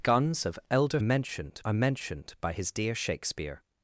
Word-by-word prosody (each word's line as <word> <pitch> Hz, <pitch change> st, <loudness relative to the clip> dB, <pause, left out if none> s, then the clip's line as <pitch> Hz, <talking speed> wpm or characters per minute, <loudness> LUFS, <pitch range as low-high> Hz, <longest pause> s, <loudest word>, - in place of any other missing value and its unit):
Guns 145 Hz, +7 st, +4 dB
of -, -, -5 dB
elder 140 Hz, +4 st, +4 dB
mentioned 125 Hz, -, -1 dB
are 110 Hz, -, +1 dB
mentioned 125 Hz, -, -1 dB
by 85 Hz, -, -2 dB
his 90 Hz, 0 st, -2 dB
dear 110 Hz, +2 st, -1 dB
Shakespeare. 75 Hz, -9 st, -2 dB
115 Hz, 155 wpm, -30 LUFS, 95-135 Hz, -, Guns